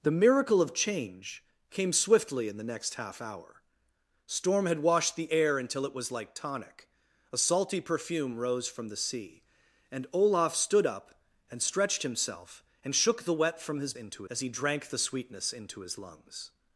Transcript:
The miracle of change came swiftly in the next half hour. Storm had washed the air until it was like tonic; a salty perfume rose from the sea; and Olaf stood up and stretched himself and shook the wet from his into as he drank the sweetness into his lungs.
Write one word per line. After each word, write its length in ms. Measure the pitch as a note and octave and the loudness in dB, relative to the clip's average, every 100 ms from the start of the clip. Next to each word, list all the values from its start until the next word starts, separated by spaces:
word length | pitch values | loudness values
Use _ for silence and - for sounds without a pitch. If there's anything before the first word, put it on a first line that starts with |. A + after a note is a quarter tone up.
The 80 | D3+ | 2
miracle 520 | E3 A3 C4+ B3 G3 | 6 8 6 4 4
of 100 | D#3+ | 4
change 720 | - G#3 F#3+ G#2+ F#2 G2 - _ _ _ | 0 -2 -2 -6 -10 -14 -16 _ _ _
came 240 | - F#3+ | -2 0
swiftly 540 | - - A3 - C3 G#2+ | 2 6 6 6 -4 -4
in 100 | G2+ | -6
the 60 | |
next 320 | A2+ A2+ - | -8 -6 -6
half 260 | - G#2+ - | -6 -8 -8
hour. 400 | A2+ G2 - - _ _ _ _ _ _ | -10 -10 -16 -20 _ _ _ _ _ _
Storm 400 | - - F3+ G3+ | -8 -2 2 2
had 140 | F3+ D#3+ | 2 2
washed 360 | D#3+ E3+ - | 4 4 2
the 160 | - D#3+ | -2 0
air 280 | D#3+ D#3 C#3 | 2 4 2
until 260 | B2 C3+ | -2 -4
it 80 | C3+ | -4
was 180 | C3 A#2+ | -4 -6
like 220 | A#2+ G#2 | -6 -8
tonic; 560 | - D3 C3+ - - _ _ _ _ _ | -10 -6 -6 -10 -18 _ _ _ _ _
a 60 | B2+ | 0
salty 420 | - F3 F#3 F#3+ | 2 2 2 -4
perfume 560 | - D#3+ - E3 C3+ A#2 | -2 -4 -2 -2 -2 -2
rose 300 | B2 B2 A#2+ | -2 -2 -4
from 200 | - A2 | -8 -8
the 100 | G2+ | -4
sea; 460 | - B2 F#2+ - _ _ _ _ _ | -4 -4 -10 -18 _ _ _ _ _
and 160 | C3+ C3 | -10 -4
Olaf 440 | F3+ G#3 F#3 E3 | 2 4 6 2
stood 320 | - - G#3 D#3+ | 2 4 4 4
up 340 | G2 - _ _ _ _ | -2 -12 _ _ _ _
and 100 | A#2+ | -4
stretched 440 | - F#3+ G3 - | -2 0 0 0
himself 580 | C#3 A2+ - F2 F2 - _ _ | -4 -2 -4 -6 -16 -20 _ _
and 100 | C3+ | -2
shook 300 | C3+ A3 A3+ | 2 2 2
the 100 | D#3+ | -2
wet 260 | D#3+ D#3+ E3 | 2 2 0
from 200 | - D3 | -6 -4
his 120 | C#3 B2+ | -4 -8
into 280 | G#2+ - G2 | -12 -12 -8
as 100 | A#2+ | -6
he 100 | C3 | -6
drank 380 | A#2 C#3+ D3 - | -2 -2 -2 -4
the 100 | B2 | -4
sweetness 560 | - C3+ A#2+ F#2+ - | -2 -4 -8 -6 -6
into 280 | A#2+ G#2 - | -6 -12 -12
his 140 | F2+ - | -10 -12
lungs. 540 | F#2 D#2+ _ - - _ _ | -12 -16 _ -16 -16 _ _